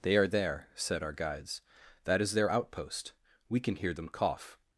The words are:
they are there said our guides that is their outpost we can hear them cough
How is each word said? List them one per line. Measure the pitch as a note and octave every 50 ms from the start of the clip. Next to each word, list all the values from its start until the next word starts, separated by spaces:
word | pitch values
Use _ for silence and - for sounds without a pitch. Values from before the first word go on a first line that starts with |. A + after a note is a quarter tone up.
they | - F2+ G2+
are | G#2 G2
there | F2+ G2 G#2 G2 E2+ D2+ D2 - - _
said | - - - F2+ D#2+ D#2
our | D2+
guides | D2+ - E2 D#2 D2 C2+ C#2 - - - _ _ - - - - - _ _
that | - F#2 F#2+
is | G#2 G2 G#2+
their | A2 G#2 G2
outpost | G2 A#2+ - - - - D#2 - - - - - _ _ _ _ _ _ _ _
we | A2+ B2+
can | - - G2
hear | - G2 F2+
them | E2 E2+ E2 -
cough | - - G#2 F2 C#2 - - - - _ _ _ _